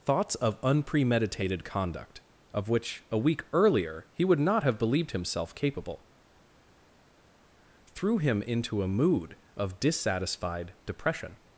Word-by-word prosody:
Thoughts 200 +9 +2
of 110 -5 0
unpremeditated 120 - +2
conduct, 90 -5 -6 0.3
of 105 +1 -3
which 115 0 -1
a 110 - +1
week 155 +5 +2
earlier 95 - +3
he 175 - 0
would 180 -4 +5
not 195 +9 +3
have 125 -6 +2
believed 145 +8 +1
himself 85 -2 -3
capable, 145 -1 -4 1.8
threw 215 +4 0
him 125 - +2
into 115 -2 -2
a - - -2
mood 105 - +2 0.2
of 100 -1 -5
dissatisfied 90 - -1
depression. - - -4
115 Hz, 125 wpm, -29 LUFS, 95-150 Hz, 1.8 s, would